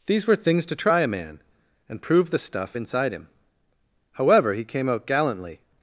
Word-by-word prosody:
These 205 Hz, +1 st, 0 dB
were 220 Hz, -, +5 dB
things 165 Hz, -3 st, 0 dB
to 160 Hz, -2 st, -6 dB
try 170 Hz, +3 st, +3 dB
a 160 Hz, -, +2 dB
man, 80 Hz, -8 st, -8 dB, 0.5 s
and 110 Hz, -, -13 dB
prove 170 Hz, +2 st, +2 dB
the 160 Hz, -, 0 dB
stuff 95 Hz, +5 st, -7 dB
inside 125 Hz, +3 st, -3 dB
him. -, -, -13 dB, 0.8 s
However, -, -, +4 dB
he 110 Hz, +4 st, -5 dB
came 130 Hz, +3 st, -4 dB
out 120 Hz, -3 st, -3 dB
gallantly. 115 Hz, -, -2 dB
130 Hz, 185 wpm, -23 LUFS, 105-165 Hz, 0.8 s, were